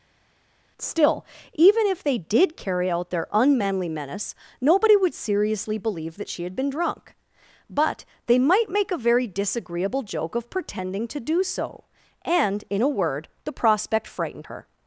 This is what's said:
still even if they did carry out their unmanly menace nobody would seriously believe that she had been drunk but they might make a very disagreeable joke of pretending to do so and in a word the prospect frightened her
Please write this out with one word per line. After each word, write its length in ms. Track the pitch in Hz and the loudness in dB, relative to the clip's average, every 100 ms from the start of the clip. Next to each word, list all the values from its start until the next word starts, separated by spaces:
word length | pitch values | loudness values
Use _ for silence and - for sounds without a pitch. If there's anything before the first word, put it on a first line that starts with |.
| _ _ _ _ _ _ _ _ | _ _ _ _ _ _ _ _
still 460 | - - 277 156 - - - | -6 0 0 -2 -12 -20 -16
even 320 | - 349 415 415 | 4 6 6 0
if 180 | 359 | 0
they 140 | 302 240 | -2 -2
did 400 | 160 233 339 - | 2 4 4 0
carry 320 | 196 180 180 | -4 -2 0
out 200 | 175 180 | -2 -2
their 180 | 170 165 | -4 0
unmanly 560 | 214 269 269 196 190 175 | 2 4 2 0 -2 -4
menace 480 | 156 139 175 - - - _ | -6 -6 -8 -10 -14 -20 _
nobody 360 | 262 381 427 415 | 2 4 6 4
would 180 | 370 | 4
seriously 640 | - - 202 214 214 - 214 | -2 -2 0 0 -2 -4 -4
believe 400 | 220 170 160 165 | -4 -4 -8 -8
that 120 | - | -10
she 140 | - | -6
had 120 | 175 190 | -6 -2
been 140 | 277 | -4
drunk 460 | 277 330 - - _ _ _ _ _ _ | -2 -4 -4 -14 _ _ _ _ _ _
but 360 | 180 208 - - _ - | 0 0 -2 -14 _ 2
they 100 | 247 | 4
might 320 | 262 392 453 | 6 4 2
make 220 | 403 - | -2 -2
a 60 | 330 | 0
very 280 | 233 240 240 | 2 2 0
disagreeable 800 | 190 202 233 175 170 190 262 | -2 -2 -4 -4 -2 -2 -2
joke 320 | 214 160 165 240 | -4 -4 -2 -4
of 140 | 226 | -4
pretending 580 | 370 - 196 185 196 233 | -6 -6 -6 -4 -4 -4
to 120 | - | -6
do 240 | 233 330 | 0 0
so 420 | 381 - 135 - _ _ _ _ | 0 -4 -6 -8 _ _ _ _
and 400 | - 339 214 202 - | -2 2 2 -2 -2
in 120 | 202 | 0
a 80 | 269 | 0
word 400 | 247 165 139 - _ - | 2 0 -2 -8 _ -10
the 60 | |
prospect 560 | 262 226 214 - 220 - | 0 2 2 0 -2 -2
frightened 400 | - 156 - | -4 -4 -6
her 220 | - 113 - _ | -12 -12 -14 _